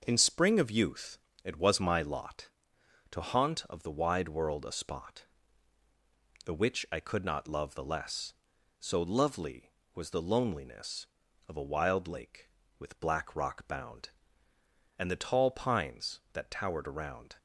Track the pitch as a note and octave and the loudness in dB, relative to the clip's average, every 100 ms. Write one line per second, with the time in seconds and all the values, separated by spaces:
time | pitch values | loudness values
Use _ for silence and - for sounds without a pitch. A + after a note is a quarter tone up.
0 | - A#2+ - - F3+ A3 B2+ A2 F2+ - | 2 4 4 6 6 6 4 4 2 0
1 | - - _ - - D2+ F#2+ G2+ F2+ E2+ | -12 -16 _ -10 -10 4 4 6 4 2
2 | D2 C#2+ - - - _ _ _ _ _ | 2 -4 -6 -14 -18 _ _ _ _ _
3 | _ - E2 B2 C#3+ D#3+ - E2+ E2 D2 | _ -8 0 2 2 -2 -8 -8 -8 0
4 | E2+ F2+ E2+ D#2 D#2 D2 - - - - | 2 2 0 0 0 -2 -6 -8 -6 -8
5 | - - - _ _ _ _ _ _ _ | -10 -20 -20 _ _ _ _ _ _ _
6 | _ _ _ _ - D#2+ A#2 - - D#2+ | _ _ _ _ -8 0 0 0 -4 -6
7 | - G#2+ F2+ D2 D#2 D2 C#2+ - - D#2 | -2 -2 0 -4 -2 -2 -2 -4 -4 -4
8 | - - - _ _ _ _ _ - F#2 | -4 -8 -8 _ _ _ _ _ -2 0
9 | E2+ A2+ D3 A#2 D2+ B1 _ _ _ - | 2 4 2 0 -8 -8 _ _ _ -10
10 | D#2+ F2 E2+ A2+ B2 D2+ B1+ A1 - - | -4 -2 2 4 4 -2 -8 -12 -10 -10
11 | - _ _ _ - D2+ C#2+ D2+ F#2 F#2+ | -12 _ _ _ -10 -8 -2 2 4 2
12 | F2 C2 A#1 - - _ _ _ - - | 0 -10 -10 -20 -20 _ _ _ -16 -4
13 | D#2+ D#2 - D#2+ C#2 - - C#2 - - | 0 0 -2 -4 -4 -4 -8 -8 -8 -14
14 | - _ _ _ _ _ _ _ _ - | -18 _ _ _ _ _ _ _ _ -6
15 | F2+ F2+ - B2+ C3 - C3 A2+ C#2+ A#1 | -4 -2 2 4 4 2 0 2 0 -6
16 | - - _ D#2 - - G2 D#2+ D2 C#2+ | -10 -10 _ -10 -8 -4 -2 -2 -4 -6
17 | D2+ A#2 - - | -8 -10 -16 -20